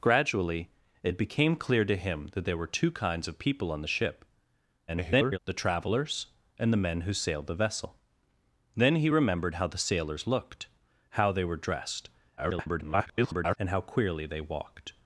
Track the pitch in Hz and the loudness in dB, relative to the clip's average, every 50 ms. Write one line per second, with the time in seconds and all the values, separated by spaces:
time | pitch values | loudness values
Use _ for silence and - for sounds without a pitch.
0 | - 120 117 135 151 - - 101 90 85 85 85 85 - _ _ _ _ _ _ | 6 6 6 6 4 2 0 0 0 0 -2 -2 -4 -8 _ _ _ _ _ _
1 | - 92 90 - 113 - - - 151 160 165 156 - - 127 113 104 98 104 90 | -2 -2 0 0 -2 -2 2 2 4 4 4 0 0 2 2 2 4 2 0 0
2 | 98 98 85 76 73 80 - 98 85 92 87 82 85 - - - - 170 165 - | 0 -4 -4 -4 -6 -6 -6 -4 -2 -2 -2 -2 -4 -4 -2 0 0 0 0 0
3 | - 87 85 85 82 87 80 _ - 143 139 - 104 85 78 76 76 76 - - | -2 -2 -2 -2 -4 -8 -8 _ -2 -2 -2 0 -2 -2 -2 -4 -4 -4 -2 -2
4 | 117 90 - - - _ _ _ _ _ _ _ _ _ _ _ _ - 82 87 | -2 -2 -4 -8 -20 _ _ _ _ _ _ _ _ _ _ _ _ -4 -4 -4
5 | 87 - 113 131 147 131 113 92 _ - 90 - - 101 87 85 - 92 107 127 | 0 2 2 4 4 2 -2 -4 _ -6 -6 -2 0 0 0 0 0 0 0 0
6 | 151 - - - - - _ _ _ _ _ - 113 117 113 104 92 87 85 85 | -2 -4 -6 -8 -8 -12 _ _ _ _ _ -2 0 2 2 2 2 0 0 -2
7 | 85 98 98 - - - 78 73 73 73 85 85 110 107 - - - 90 - _ | -2 -2 -4 -2 -2 -2 -2 -2 -4 -6 -2 0 0 0 0 -6 -10 -10 -14 _
8 | _ _ _ _ _ _ _ _ _ _ _ _ _ _ _ 107 117 135 165 160 | _ _ _ _ _ _ _ _ _ _ _ _ _ _ _ 4 4 6 6 4
9 | 151 156 151 156 143 104 90 87 85 87 82 85 92 82 - 90 - - 101 85 | 4 4 4 4 4 4 2 2 0 -2 0 0 -2 -2 -2 -4 -2 0 0 0
10 | 78 76 76 76 - 110 131 123 - - - _ - _ _ _ _ _ _ _ | 0 -2 -4 -4 -2 -2 -2 -2 -2 -6 -16 _ -16 _ _ _ _ _ _ _
11 | _ _ - - 104 101 95 95 90 85 85 80 - - 87 69 - - - - | _ _ 0 2 2 2 2 0 0 0 -2 -4 -2 -2 -2 -2 -4 -8 -10 -10
12 | - - _ _ _ _ _ - - 82 90 85 - 80 90 - - 76 80 98 | -12 -16 _ _ _ _ _ -4 -4 -2 -2 -2 -2 -2 -4 -4 -2 0 0 0
13 | - - _ - 120 - 85 90 82 85 - - 104 90 95 95 - - - 131 | 0 0 _ 0 0 0 0 0 0 0 0 0 0 0 0 -2 -2 0 0 2
14 | 110 92 85 78 78 76 78 78 78 78 80 73 - - _ - - - - _ | 2 2 0 -2 -4 -4 -6 -6 -4 -4 -6 -6 -6 -8 _ -16 -18 -18 -18 _
15 | _ | _